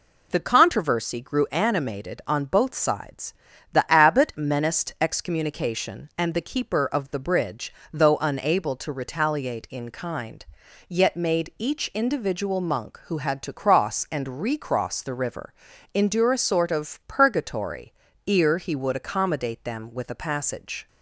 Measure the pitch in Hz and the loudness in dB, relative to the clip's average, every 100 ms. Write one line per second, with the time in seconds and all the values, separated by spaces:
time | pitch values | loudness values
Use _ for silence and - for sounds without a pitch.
0 | _ _ _ 175 - 254 339 226 156 117 | _ _ _ -4 2 6 6 4 0 0
1 | - 120 131 147 143 147 220 202 127 101 | 0 -8 -2 0 2 2 2 0 -2 -6
2 | 92 117 - 147 139 196 247 - - 101 | -8 -10 -2 -2 2 2 2 -2 -2 -4
3 | - - - _ _ - _ 156 - 160 | -6 -14 -16 _ _ -20 _ 0 6 8
4 | 151 190 302 - 147 147 156 - - - | 8 8 2 0 0 0 0 -2 -6 -2
5 | 160 - - 165 156 147 131 113 - 98 | -2 -2 -4 -2 -2 -2 -4 -4 -8 -10
6 | 143 - 170 165 - 254 240 165 139 147 | -12 -4 -2 -2 -4 -6 -2 0 0 -2
7 | 135 139 139 175 104 110 - - - 151 | -4 -6 0 0 0 -8 -14 -14 -14 4
8 | 151 151 151 135 143 185 165 127 - 131 | 4 4 0 -2 0 0 -2 -6 -6 -6
9 | 123 165 156 151 127 117 - 131 120 - | -6 -2 0 0 -4 -8 -10 -10 -10 -8
10 | 170 156 113 113 - - - - _ 170 | -6 -6 -8 -14 -20 -20 -20 -20 _ 2
11 | 185 170 165 165 160 _ 233 294 - 208 | 2 2 0 0 -2 _ -4 -4 -6 -4
12 | 240 269 196 180 202 190 175 135 107 - | -2 -2 -2 -2 -2 -2 0 -2 -4 -16
13 | - 156 139 135 - - 208 175 107 - | -8 -4 -4 -4 -8 -2 4 6 4 -4
14 | - 151 135 127 208 302 - 117 90 - | -6 -4 -6 -4 -4 -4 0 0 0 -4
15 | - 123 123 - - _ - - - 202 | -6 -4 -4 -6 -14 _ -20 -20 -6 0
16 | 202 214 233 254 - 185 170 156 151 - | 2 4 2 2 2 2 2 0 -4 -14
17 | - - 269 185 - 113 95 71 - _ | -10 4 4 4 -4 -6 -6 -8 -14 _
18 | _ _ - 196 156 175 - 143 131 131 | _ _ 0 4 4 2 -2 -2 -2 -4
19 | - 190 190 147 123 113 - 113 113 120 | -4 -2 0 0 -2 -6 -8 -8 -8 -8
20 | 120 120 165 147 - - 90 - - _ | -8 -8 -4 -4 -4 -8 -10 -12 -12 _